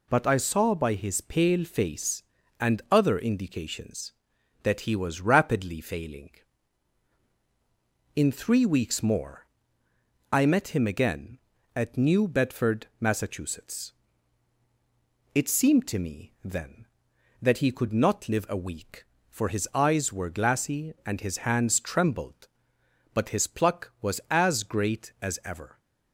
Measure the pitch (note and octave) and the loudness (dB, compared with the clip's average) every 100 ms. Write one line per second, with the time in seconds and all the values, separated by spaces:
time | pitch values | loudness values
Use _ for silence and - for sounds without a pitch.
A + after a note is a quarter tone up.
0 | _ A#2+ C3+ C3+ - G3+ A3+ F#3 B2 G#2 | _ 0 2 0 2 2 2 2 0 0
1 | G2+ - - D#3+ E3+ F3 - - F2+ D2+ | -4 -6 -4 0 2 2 -2 -2 -2 -2
2 | - - _ _ _ _ A#2 A2 - G#3 | -6 -6 _ _ _ _ 0 0 4 4
3 | F#3+ F#2 A#2 G2 F#2 - D#2 - - - | 4 0 -2 -4 -6 -8 -8 -10 -12 -14
4 | - _ _ _ _ _ G#2 G2+ - G#2 | -14 _ _ _ _ _ -2 -2 -2 -2
5 | F2+ E2 F#2+ C#3 D3+ A2 F2+ E2 - F2 | -2 -4 4 4 4 -2 -2 -8 -8 -8
6 | D#2+ C#2+ C#2+ _ _ _ _ _ _ _ | -8 -12 -18 _ _ _ _ _ _ _
7 | _ _ _ _ _ _ _ _ _ _ | _ _ _ _ _ _ _ _ _ _
8 | _ - C#3+ - - B3 A#3 C#3+ A2 - | _ 0 0 0 2 2 4 2 0 -2
9 | A2 G2+ C#2 C#2 _ _ _ _ _ _ | 2 0 -2 -14 _ _ _ _ _ _
10 | _ _ _ C#3 C#3+ F#3 - D3+ A2 F#2+ | _ _ _ 2 4 2 0 0 0 2
11 | B2 D2 D#2+ A#2+ _ _ _ B2 A#2 - | 0 0 -10 -20 _ _ _ -4 -4 2
12 | C3+ F#3+ G#3 C3 C3 - A#2 A2 - _ | 4 4 2 0 -2 0 0 0 -6 _
13 | A2 G#2+ G#2 - D2+ - - - - _ | -2 0 -4 -8 -10 -10 -12 -14 -14 _
14 | _ _ _ _ _ _ _ _ _ _ | _ _ _ _ _ _ _ _ _ _
15 | _ _ _ C#3+ - - C4 C#4+ - G2+ | _ _ _ -2 0 2 6 4 4 -4
16 | E2+ D2+ E2+ _ F#2+ F2 D2 - - _ | -4 -8 -18 _ -8 -8 -8 -18 -20 _
17 | _ _ _ _ A#2+ A#2+ C#3 - A2+ G#2+ | _ _ _ _ 2 4 2 0 0 4
18 | E3 G#3 - G#2+ - G2 F2+ D#2+ - - | 2 2 -2 -2 -2 -6 -6 -10 -14 -20
19 | _ _ _ - A2 G2 - C3+ C#3+ D#3 | _ _ _ -4 -2 -2 -2 2 2 2
20 | C#3 F#2+ F2 F2+ A2+ B2+ - C#3+ D#3 - | -2 -4 -6 0 0 0 -2 -6 -8 -12
21 | - G#2 G2+ - A#2 A#2+ A#2+ - - - | -6 -4 -4 -4 -2 0 2 0 0 0
22 | F3 G#2 C2+ - - _ _ _ _ _ | 0 -2 -10 -16 -20 _ _ _ _ _
23 | _ - - G#2+ - - E3 - - _ | _ -4 -2 -4 -4 2 0 0 -16 _
24 | G2+ F#2+ _ D#3+ F3+ B2+ G#2 G#2+ G#2 A2 | -4 -4 _ 2 2 0 -2 -2 0 -2
25 | - _ G2 F2 - E2 D2 - _ _ | -10 _ -8 -6 -10 -12 -14 -20 _ _
26 | _ | _